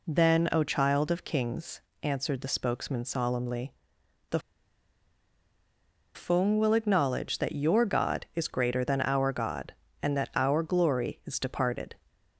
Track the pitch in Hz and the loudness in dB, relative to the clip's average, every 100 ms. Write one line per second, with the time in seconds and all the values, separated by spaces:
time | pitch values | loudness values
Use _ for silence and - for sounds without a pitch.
0 | - 147 165 165 170 160 151 - 139 143 | 0 4 4 4 4 2 0 2 2 2
1 | 151 170 - 143 120 139 - - _ _ | 2 -2 -2 -2 -2 -4 -8 -16 _ _
2 | 147 139 - 131 - - 123 123 - 127 | -4 -2 -2 -4 -4 -2 -2 -2 -4 -4
3 | 123 131 123 123 123 120 127 _ _ _ | -2 -2 0 0 -2 -4 -6 _ _ _
4 | _ _ _ 156 - _ _ _ _ _ | _ _ _ -4 -4 _ _ _ _ _
5 | _ _ _ _ _ _ _ _ _ _ | _ _ _ _ _ _ _ _ _ _
6 | _ - - 175 196 214 214 226 214 185 | _ -18 0 2 2 2 2 2 4 2
7 | 139 123 - - - 143 147 214 226 123 | 2 0 -4 -4 -4 0 2 2 2 0
8 | 82 76 - - - - 123 127 127 139 | 0 -4 -4 -6 -4 -2 0 0 0 0
9 | - 139 135 131 110 73 - - _ _ | 0 0 0 -2 -4 -4 -8 -16 _ _
10 | 147 139 - - 135 151 160 180 170 127 | -2 -2 -2 0 0 0 0 2 2 2
11 | 117 - - - 127 - 123 120 - - | -2 -6 -10 -6 -6 0 -2 -2 -8 -14
12 | _ _ _ | _ _ _